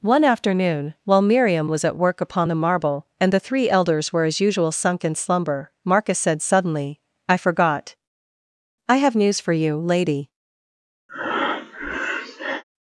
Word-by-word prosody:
One 250 +8 +4
afternoon, 185 - +1
while 195 -1 +5
Miriam 200 -7 +3
was 155 -1 -2
at - - 0
work 180 +1 0
upon 175 -1 -1
the 165 - -1
marble, 160 -3 -1
and 185 +1 +2
the 195 - +5
three 260 +3 -1
elders 170 -3 +1
were 165 -1 +1
as 155 0 0
usual 195 -5 +1
sunk 180 +2 -1
in 165 -2 -1
slumber, 155 -4 -2
Marcus 190 0 +2
said 165 -4 0
suddenly: 155 -6 0 0.3
"I 180 - +5
forgot. 170 -4 0 0.9
I 245 +2 +5
have 275 -3 +2
news 205 -2 +3
for 175 - -2
you, 160 -2 0
lady. 160 -4 -1
175 Hz, 145 wpm, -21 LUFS, 155-195 Hz, 0.9 s, while